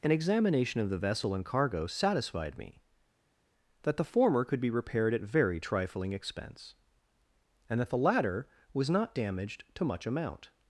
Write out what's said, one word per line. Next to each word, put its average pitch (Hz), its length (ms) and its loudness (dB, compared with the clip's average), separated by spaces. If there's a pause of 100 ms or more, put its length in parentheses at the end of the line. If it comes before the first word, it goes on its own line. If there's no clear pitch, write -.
An 151 80 4
examination 160 680 2
of 104 80 0
the 95 80 0
vessel 98 380 0
and 92 100 -4
cargo 117 400 0
satisfied 90 720 -2
me, - 240 -16 (1000)
that 147 140 -2
the 165 80 0
former 165 400 4
could 131 160 -2
be 123 100 2
repaired 113 420 2
at 110 100 0
very 104 380 2
trifling 92 520 -2
expense, - 640 -10 (920)
and 113 120 0
that 123 100 -2
the - 80 0
latter 131 500 2 (240)
was 135 180 0
not 202 260 0
damaged 101 480 -4 (100)
to - 100 -4
much 98 220 -4
amount. 131 460 -6 (180)